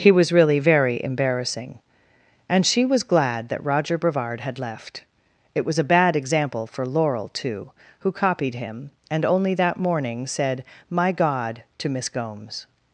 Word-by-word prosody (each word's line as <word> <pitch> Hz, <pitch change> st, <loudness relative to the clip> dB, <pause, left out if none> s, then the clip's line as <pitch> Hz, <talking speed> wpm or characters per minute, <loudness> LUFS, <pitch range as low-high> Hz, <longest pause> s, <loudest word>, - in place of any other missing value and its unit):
He 200 Hz, -, +10 dB
was 175 Hz, -3 st, +5 dB
really 160 Hz, -4 st, +6 dB
very 140 Hz, -5 st, +4 dB
embarrassing, 125 Hz, -2 st, -2 dB, 0.7 s
and 185 Hz, 0 st, +4 dB
she 245 Hz, +1 st, +5 dB
was 260 Hz, -3 st, +2 dB
glad 120 Hz, -9 st, +1 dB
that -, -, -4 dB
Roger 145 Hz, +3 st, 0 dB
Brevard 140 Hz, -9 st, -2 dB
had 130 Hz, +1 st, -7 dB
left. 115 Hz, -4 st, -10 dB, 0.5 s
It -, -, -1 dB
was 160 Hz, 0 st, -2 dB
a 170 Hz, +2 st, +3 dB
bad 175 Hz, -2 st, +6 dB
example 140 Hz, -5 st, -1 dB
for 130 Hz, +3 st, -6 dB
Laurel, 130 Hz, -6 st, -1 dB
too, -, -, -6 dB, 0.3 s
who 195 Hz, -, -1 dB
copied 175 Hz, -9 st, -1 dB
him, 120 Hz, +3 st, -10 dB, 0.2 s
and 155 Hz, +1 st, 0 dB
only 190 Hz, +1 st, +2 dB
that 180 Hz, -1 st, +1 dB
morning 135 Hz, -9 st, -2 dB
said 130 Hz, -1 st, -2 dB, 0.3 s
"My 175 Hz, +1 st, +1 dB
God" 125 Hz, -10 st, -1 dB, 0.2 s
to 155 Hz, -, -3 dB
Miss 130 Hz, -3 st, -3 dB
Gomes. 110 Hz, -3 st, -8 dB
140 Hz, 160 wpm, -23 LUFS, 125-170 Hz, 0.7 s, He